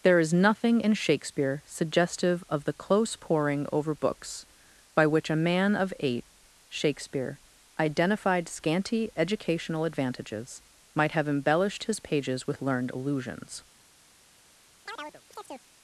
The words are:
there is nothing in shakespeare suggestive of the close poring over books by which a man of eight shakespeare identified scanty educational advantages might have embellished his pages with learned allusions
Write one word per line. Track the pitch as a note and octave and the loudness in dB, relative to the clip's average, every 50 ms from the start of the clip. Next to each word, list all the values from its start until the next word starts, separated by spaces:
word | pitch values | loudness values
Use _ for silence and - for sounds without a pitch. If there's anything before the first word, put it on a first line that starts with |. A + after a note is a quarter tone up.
| - | 6
there | F#3 F3+ E3+ | 6 6 6
is | D#3+ D#3 E3+ | 6 4 4
nothing | F3 F#3+ G#3 G#3+ - - A#3 A#3 A#3 | 6 6 4 4 4 2 2 2 2
in | G#3+ G#3+ G#3+ | 2 2 0
shakespeare | - - - D3+ - - - - - C#3+ C3+ C3+ D3 - | 2 2 2 0 0 0 -6 -2 -2 0 0 -2 -4 -8
suggestive | - - - E3+ D#3 - E3+ F3 F3 - - - F3+ F3 F3 - - | -14 -4 -4 -4 2 2 2 2 2 0 -2 0 0 0 0 -2 -4
of | D#3+ D3 C#3+ | -4 -2 -2
the | - D3 | -4 -6
close | - - - F#3+ G#3 A3+ A3 - | -6 0 2 2 2 2 0 -4
poring | - - - E3 D3+ D3 D3 C#3+ C#3+ C#3+ - | -10 -2 0 0 2 2 2 0 -2 -2 -2
over | - D3+ D3 D#3+ D3+ | -2 -2 -2 -2 -4
books | - - - - - - - - - - _ - - - - - - - _ _ | -2 -2 -2 -2 -4 -12 -14 -14 -14 -16 _ -20 -20 -20 -20 -20 -20 -20 _ _
by | E3 D#3 | 4 4
which | D3+ D3+ D#3+ - - | 6 4 2 0 0
a | D#3+ | 0
man | D#3 D#3+ E3+ F3 F#3 F#3+ G3+ G#3 | 2 2 2 2 2 2 2 2
of | - G3 F#3 - - | 2 0 -2 -4 -4
eight | - C3+ A#2+ A#2+ - - _ _ - - _ _ _ _ | -2 -2 -2 -2 -6 -10 _ _ -20 -20 _ _ _ _
shakespeare | - - - D3+ C#3 - - - - C#3 B2 C3+ C#3 - - - _ _ - - _ - | -8 0 0 0 0 -2 -10 -8 -6 -6 -6 -6 -8 -12 -18 -20 _ _ -20 -12 _ -2
identified | D#3+ D3+ D3 E3 E3+ F#3 G#3+ G#3 - G3 F#3 F3+ E3+ - | -2 0 2 2 2 2 2 0 2 0 0 0 -2 -6
scanty | - - - D#3+ D#3 F#3 G3 - A#3 A3 A3+ G#3+ - | -12 -4 -2 0 0 0 0 -2 -2 -2 -2 -4 -2
educational | - D#3+ F3 G#3+ G#3 - - E3 E3+ - - E3 D#3+ D#3+ | -2 -2 -2 -2 -4 -2 -2 -2 -2 -2 -4 -4 -2 -2
advantages | E3 D#3 - C3+ B2+ B2 - C3 - A2+ G#2 A#2+ - - - - - _ - _ _ _ | -2 -2 -2 -2 -2 -4 -6 -10 -8 -8 -10 -10 -12 -16 -20 -20 -20 _ -20 _ _ _
might | D#3 D3+ D3+ | 0 0 2
have | - E3 C#3+ D3 | 2 0 0 2
embellished | C#3+ C#3+ C3+ D3+ D3+ E3+ F#3+ G#3 - - - | 0 0 2 2 4 4 2 0 -2 -6 -6
his | - G#3+ - | -6 -6 -6
pages | - - D#3+ D3 C3 C3 C3 B2+ - | -4 -2 -2 -2 0 -2 -4 -4 -4
with | - C#3 - C3+ | -6 -6 -2 -2
learned | C3+ C3 B2 B2+ B2 - | 0 0 0 -2 -4 -4
allusions | C3 C3 C#3+ C#3+ C3+ B2 A#2 - - - - - - - - _ _ - _ _ _ _ _ _ _ _ _ _ _ _ _ _ _ _ _ _ _ _ G4+ A4 A#4 D4 D4+ - C4+ - - - G#4+ G4+ - D4 A#3+ _ _ _ _ | -4 -2 -2 -2 -2 -4 -6 -10 -10 -14 -14 -16 -18 -18 -20 _ _ -20 _ _ _ _ _ _ _ _ _ _ _ _ _ _ _ _ _ _ _ _ -14 -12 -12 -12 -14 -14 -18 -20 -18 -18 -16 -14 -14 -16 -16 _ _ _ _